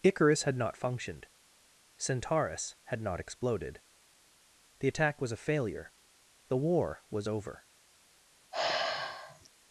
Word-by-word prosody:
Icarus 155 -5 +7
had 140 -3 +1
not 115 -3 -1
functioned. 115 - -4 0.7
Centaurus 140 +4 0
had - - -4
not 100 -5 -3
exploded. - - -3 1.0
The 135 - +1
attack 150 +1 +3
was 130 -3 -1
a 115 - -4
failure. 145 -7 -1 0.5
The 130 - +2
war 160 +4 +2
was 105 0 -2
over. 105 -1 -5
130 Hz, 105 wpm, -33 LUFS, 110-150 Hz, 1.0 s, Icarus